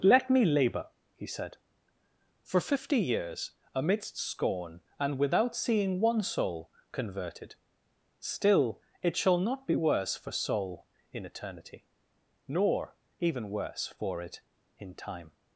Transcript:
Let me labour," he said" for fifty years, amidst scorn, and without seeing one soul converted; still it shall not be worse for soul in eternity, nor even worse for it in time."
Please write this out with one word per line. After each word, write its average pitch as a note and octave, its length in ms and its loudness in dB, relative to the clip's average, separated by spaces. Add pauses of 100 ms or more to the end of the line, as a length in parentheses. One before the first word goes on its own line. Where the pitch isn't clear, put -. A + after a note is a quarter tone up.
Let A#3+ 260 6
me B3+ 160 6
labour," C3 420 2 (260)
he G#2 140 -10
said" - 300 -8 (840)
for - 180 0
fifty - 420 0
years, G2 520 -2 (240)
amidst E3+ 420 0
scorn, F2+ 640 -4 (160)
and C#3+ 220 -2
without F3 360 2
seeing G3 440 0
one A3+ 240 2
soul F2 480 -4 (200)
converted; F#2+ 640 -6 (640)
still E3 600 2 (200)
it E3+ 160 0
shall F3+ 200 4
not A#3 300 -2
be - 80 2
worse C#3 400 2
for - 160 -10
soul G2 560 -4 (240)
in G#2+ 140 -8
eternity, - 600 -12 (600)
nor C#3+ 480 0 (260)
even B2+ 300 -2
worse G2+ 360 -4
for F#2+ 340 -4
it - 220 -10 (340)
in F#2+ 180 -12
time." F2 380 -10 (240)